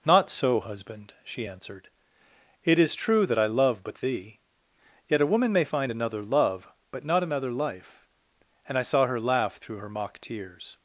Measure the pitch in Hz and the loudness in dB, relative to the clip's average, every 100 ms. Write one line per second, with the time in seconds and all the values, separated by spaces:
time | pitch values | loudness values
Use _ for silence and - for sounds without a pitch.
0 | 156 185 - - 131 117 110 101 - 107 | 6 4 4 0 2 2 -2 -12 -12 -16
1 | 101 _ - - 107 92 - 98 - _ | -18 _ -14 -10 -10 -10 -14 -16 -20 _
2 | _ _ _ _ _ _ - 165 160 - | _ _ _ _ _ _ 2 4 4 2
3 | - 220 180 110 107 117 135 107 98 - | 2 2 4 2 2 4 2 2 -8 -6
4 | 131 117 101 - _ _ _ _ _ _ | -4 -4 -8 -20 _ _ _ _ _ _
5 | _ 147 147 226 240 196 147 147 135 113 | _ 2 4 2 2 2 0 -2 -2 -2
6 | 117 107 104 143 113 95 - _ _ 131 | -2 -4 0 2 2 0 -12 _ _ -12
7 | 147 180 175 143 131 123 147 92 - - | -2 -2 0 -4 -4 -4 -6 -6 -16 -20
8 | _ _ _ _ _ _ - 131 123 143 | _ _ _ _ _ _ -4 -2 2 2
9 | 127 120 117 127 107 - - 107 104 107 | 2 0 0 0 0 -4 -12 -12 -8 -6
10 | 101 - - 113 95 90 - - | -8 -10 -10 -10 -10 -14 -18 -16